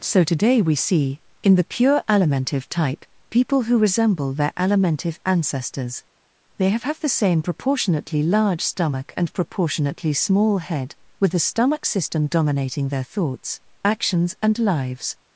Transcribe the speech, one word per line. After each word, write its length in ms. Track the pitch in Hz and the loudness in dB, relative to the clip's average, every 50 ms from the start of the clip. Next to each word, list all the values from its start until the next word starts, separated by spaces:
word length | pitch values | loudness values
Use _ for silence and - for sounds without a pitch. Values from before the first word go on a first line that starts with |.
| - | -6
So 200 | - - 190 165 | 2 2 4 4
today 400 | - 175 147 208 233 262 247 185 | 4 2 2 2 4 4 4 2
we 100 | 160 151 | 2 0
see 480 | - - - 190 160 143 135 135 - _ - - _ - | 0 0 0 0 0 0 0 -4 -8 _ -20 -20 _ 4
in 120 | 202 190 | 4 4
the 80 | 180 170 | 4 4
pure 380 | _ - - 240 269 285 - - - | _ 0 2 2 4 4 2 2 2
Alimentive 580 | 214 202 185 151 139 135 131 - 139 135 - | 2 2 4 2 2 0 -2 -2 -4 -4 -4
type 380 | _ - 170 160 135 135 _ - _ _ - _ _ | _ -2 -2 0 -2 -2 _ -10 _ _ -20 _ _
people 340 | - 233 247 - 277 269 233 | 0 0 2 2 0 0 2
who 140 | 220 240 | 2 2
resemble 560 | 226 214 202 - - 226 220 196 151 143 135 135 | 2 2 2 2 2 2 2 2 0 -2 -4 0
their 180 | 147 147 147 - | 0 0 -2 0
Alimentive 640 | - 180 190 202 196 190 175 156 151 - 170 160 - _ | -2 0 2 2 2 2 2 0 0 -2 -6 -6 -4 _
ancestors. 760 | 185 185 175 156 - - 135 131 - - 139 127 123 123 - _ _ _ _ _ _ _ _ _ _ _ | 0 0 0 0 -2 -4 -4 -6 -6 -6 -6 -6 -6 -8 -12 _ _ _ _ _ _ _ _ _ _ _
They 140 | - 185 190 | -2 0 0
have 120 | 202 233 - | 0 0 -4
have 160 | 269 311 - | -6 -6 -4
the 160 | - 285 - | -4 -4 0
same 280 | - 220 185 175 160 156 | 0 2 2 2 2 0
proportionately 800 | - 165 - - 262 285 254 - - 160 147 - - 156 147 147 | -2 -6 -2 -2 -2 -2 0 0 0 0 -2 -2 -2 -2 0 0
large 380 | 165 190 214 214 208 180 160 | 2 2 2 2 0 0 -2
stomach 520 | - - - - 175 151 139 131 131 - - | -4 -6 -2 -2 -2 -2 -2 -4 -8 -8 -4
and 160 | - 175 - | -4 -4 -2
proportionately 840 | _ - 170 _ - - 175 151 - - 143 143 - - - 156 143 | _ -4 -4 _ -2 -2 -2 -2 0 -2 -2 -2 -2 -2 -4 -2 -2
small 440 | - - - 190 196 214 220 202 | -2 0 0 2 2 2 2 0
head, 380 | 190 160 - 170 139 131 139 - _ - - _ _ | -2 -2 -4 -4 -4 -4 -8 -12 _ -20 -20 _ _
with 140 | 196 180 185 | 0 0 2
the 60 | 170 | 0
stomach 460 | - - - - 240 269 302 294 - | -2 0 0 0 2 2 0 -2 -4
system 400 | - - 196 - - - 156 151 | -4 -4 -2 -4 -2 -2 -2 -2
dominating 640 | 143 - 165 156 147 143 139 135 131 - 147 139 135 | 0 0 0 2 2 0 0 -2 -4 -4 -4 -4 -2
their 140 | 139 131 127 | -2 -4 -6
thoughts, 580 | _ - 208 175 139 131 - - - - - _ - - _ - | _ -4 -2 -2 -2 -4 -6 -8 -12 -12 -12 _ -20 -18 _ -2
actions 500 | 202 214 - - - 185 170 170 175 - _ | -2 -2 0 -2 -2 0 0 0 0 -2 _
and 160 | - 214 214 | 0 0 2
lives. 600 | 240 233 208 170 143 131 127 127 127 - - - _ _ _ _ | 2 0 0 0 0 -2 -4 -6 -8 -8 -10 -12 _ _ _ _